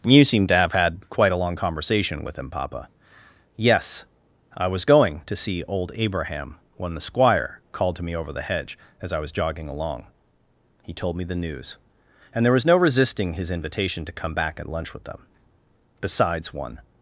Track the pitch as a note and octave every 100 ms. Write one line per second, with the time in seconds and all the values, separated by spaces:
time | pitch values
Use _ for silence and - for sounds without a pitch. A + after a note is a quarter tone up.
0 | A2+ C#3 C3+ A2 F#2+ F2+ F2 F#2 F2 F2
1 | - - G2+ F2+ F2 F2 F#2 D#2 - G#2+
2 | G2+ D2 C#2 C#2+ C2+ C#2+ C2+ B1 - _
3 | _ - - _ _ - A2+ G2 - -
4 | - _ _ _ _ - F#2 F#2 - D3
5 | G#2 D#2 - G2 - F2+ - F#2+ F2+ -
6 | A2 F#2 D2+ D2+ C2+ D#2+ _ - F2+ D#2+
7 | - A#2+ B2+ F#2 A#1+ - _ - F#2 E2+
8 | E2+ E2+ D#2 D2 - F2 C2 - - _
9 | F2+ E2 D2+ G2 D#2+ D#2+ D2+ C#2+ D#2+ B1+
10 | - _ _ _ _ _ _ _ - F2
11 | F2+ E2+ F2 F2+ E2+ C2+ - - _ _
12 | _ _ _ A#2 A#2+ B2+ D3+ F3+ F3 B2+
13 | C3 - F2+ E2 F2 E2+ D#2 - F#2+ -
14 | D#2+ - E2 D#2+ D#2 D2+ D2 E2 D#2 -
15 | - - _ _ _ _ _ _ _ _
16 | G2 - F#2+ E2 - C#2+ B1+ A#1+ - _